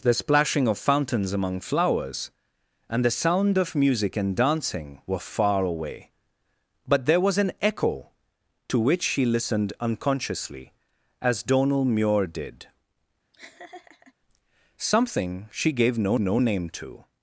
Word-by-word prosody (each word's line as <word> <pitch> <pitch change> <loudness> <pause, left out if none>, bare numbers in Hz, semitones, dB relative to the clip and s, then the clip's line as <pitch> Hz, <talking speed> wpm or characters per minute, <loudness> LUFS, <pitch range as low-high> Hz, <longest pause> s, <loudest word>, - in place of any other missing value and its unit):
The 120 -2 +3
splashing 145 -1 +3
of 105 -2 0
fountains 125 -9 +1
among 95 -2 -2
flowers, 70 -6 -1 0.6
and 120 +2 0
the 120 - +4
sound 180 +11 +2
of 180 -2 -2
music 130 -9 +1
and 100 -2 -1
dancing 105 - -1
were - - -4
far 100 -2 0
away 80 -4 -5 0.8
but 140 -3 +2
there 165 +5 +4
was 195 0 +2
an 200 -2 +1
echo 210 0 -1 0.6
to - - 0
which 145 +10 +2
she 135 - +1
listened 115 -4 0
unconsciously 115 - -3 0.5
as 120 -4 +1
Donal 135 +1 +2
Muir 105 -4 +2
did. 80 - -10 2.1
Something 110 - 0
she 160 - 0
gave 120 -2 +2
no 100 -2 +2
no 100 +3 +1
name 100 -9 0
to. - - -12
120 Hz, 130 wpm, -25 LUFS, 100-140 Hz, 2.1 s, the